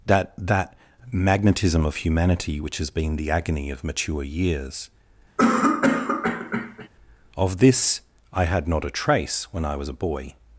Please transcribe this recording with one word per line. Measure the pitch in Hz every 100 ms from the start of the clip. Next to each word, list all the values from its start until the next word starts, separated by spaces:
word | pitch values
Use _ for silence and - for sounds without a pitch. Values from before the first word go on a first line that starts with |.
That | - 98 90 -
that | 92 98 92 - _ _ 123
magnetism | 92 95 101 104 92 98 82
of | 76 -
humanity | 85 80 90 85 - 73
which | 78 -
has | 78
been | - 78 78
the | 76
agony | 82 82 76 71
of | 69
mature | - - - 76
years, | 69 80 90 76 67 - - _ _ _ _ - - - 294 - - - - - - - - - - - - _ - - _ -
of | 95 92
this | 131 127 - - _ _ _
I | 92 85
had | 92 78
not | 80 73
a |
trace | - - 139 71 - -
when | 90 76
I | 71
was | 71
a |
boy. | 69 90 71 67 - -